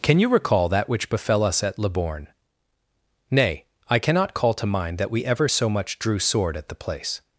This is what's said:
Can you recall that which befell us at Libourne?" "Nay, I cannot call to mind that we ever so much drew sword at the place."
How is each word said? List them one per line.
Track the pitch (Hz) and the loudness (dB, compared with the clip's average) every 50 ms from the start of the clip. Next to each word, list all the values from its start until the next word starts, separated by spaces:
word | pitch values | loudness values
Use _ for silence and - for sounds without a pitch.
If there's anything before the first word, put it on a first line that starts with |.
Can | - - 147 175 | 4 6 6 6
you | 214 247 | 6 4
recall | 254 220 - - 117 95 87 85 | 2 2 2 2 2 2 2 2
that | 95 98 104 - | 0 0 0 -2
which | 120 104 - - | -4 -4 -2 -4
befell | 117 104 - - 110 104 107 | -4 -4 0 0 2 2 2
us | 98 87 - - | 0 0 0 -2
at | 101 - | -4 -4
Libourne?" | - 104 98 87 92 85 80 78 76 76 - _ _ _ _ _ _ _ _ _ _ _ _ _ _ _ _ _ _ _ _ | -2 -4 -2 -2 -2 -2 -2 -6 -8 -12 -16 _ _ _ _ _ _ _ _ _ _ _ _ _ _ _ _ _ _ _ _
"Nay, | 131 135 127 95 76 - _ _ _ _ _ - | 2 2 2 2 -2 -6 _ _ _ _ _ 0
I | 120 117 | 0 2
cannot | - - 160 180 190 - - | 2 2 0 0 0 -2 -2
call | - - 117 110 | 0 0 0 0
to | - - | 0 -2
mind | 101 98 95 87 82 87 | -2 0 -2 -2 -4 -4
that | 87 98 - | -4 -4 -2
we | 117 117 - | -2 -2 0
ever | 127 120 - 151 | 0 0 0 0
so | 135 - - 123 110 | 0 0 0 0 0
much | 107 101 95 - - _ | 0 0 -2 -4 -8 _
drew | - 117 107 95 | -2 0 0 0
sword | - - - 113 95 85 76 | 0 0 0 0 0 0 -2
at | 78 - - | -6 -8 -10
the | 80 | -14
place." | _ - - 80 69 - - - - _ _ _ | _ -6 -8 -8 -6 -8 -10 -10 -10 _ _ _